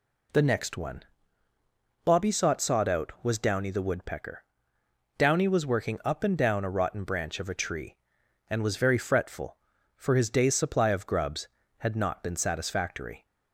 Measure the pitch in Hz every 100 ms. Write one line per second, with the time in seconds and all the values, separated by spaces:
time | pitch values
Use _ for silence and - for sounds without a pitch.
0 | _ _ _ 151 147 110 - - 78 62
1 | - _ _ _ _ _ _ _ _ _
2 | - 170 208 - 165 139 - 117 98 85
3 | 76 - 120 110 113 98 98 98 95 90
4 | - 76 - - _ _ _ _ _ _
5 | _ - 143 165 190 185 147 117 - 110
6 | 127 151 208 170 120 104 95 95 92 107
7 | 92 92 80 - 95 90 - 82 - _
8 | _ _ _ _ _ 110 107 98 131 123
9 | - 131 - - 67 _ _ _ _ _
10 | - 131 110 135 131 - 147 - 113 95
11 | - 92 73 78 - _ _ _ 113 110
12 | 95 - 87 85 101 82 - 98 87 -
13 | 60 57 _ _ _